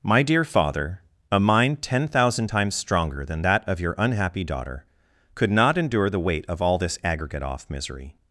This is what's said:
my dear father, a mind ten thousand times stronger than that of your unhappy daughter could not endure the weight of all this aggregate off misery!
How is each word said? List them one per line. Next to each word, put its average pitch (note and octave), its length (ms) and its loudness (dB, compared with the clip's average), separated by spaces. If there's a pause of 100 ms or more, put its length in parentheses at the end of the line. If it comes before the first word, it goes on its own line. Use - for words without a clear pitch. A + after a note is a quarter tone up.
my A2 200 4
dear D#3+ 200 2
father, D2+ 580 0 (300)
a G2+ 80 4
mind A2+ 420 4
ten B2+ 260 -2
thousand B2 400 0
times G#2 300 -2
stronger D2+ 500 -2
than D#2+ 160 -6
that F#2 260 2
of F2 140 -2
your F2 160 -2
unhappy G2+ 480 -2
daughter C2 400 -8 (500)
could G#2 160 2
not B2 280 4
endure A2+ 320 2
the F#2+ 80 -2
weight E2+ 300 -2
of F2 120 -6
all F2+ 180 2
this F2+ 260 -4
aggregate D#2 380 -4
off C2+ 260 -8
misery! C2+ 480 -10 (140)